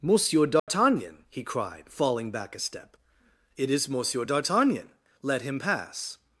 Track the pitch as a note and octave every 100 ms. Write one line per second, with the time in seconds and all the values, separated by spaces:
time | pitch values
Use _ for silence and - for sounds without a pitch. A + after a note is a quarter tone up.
0 | D3 G#3 - D#3+ D3 D#3 - F#3 C4 G3
1 | F2 D#2 _ - B2+ B2+ G2 D#2+ - -
2 | C#3 A#2+ A2+ G#2+ G2 - - - - _
3 | _ _ _ _ _ - C3+ C#3+ C#3 B2+
4 | A#2+ B2+ A#2 C#3+ D3 G3+ C#4 C3 - _
5 | _ _ C3+ C3+ B2+ C3+ G3 D#3+ E2+ -
6 | - - _ _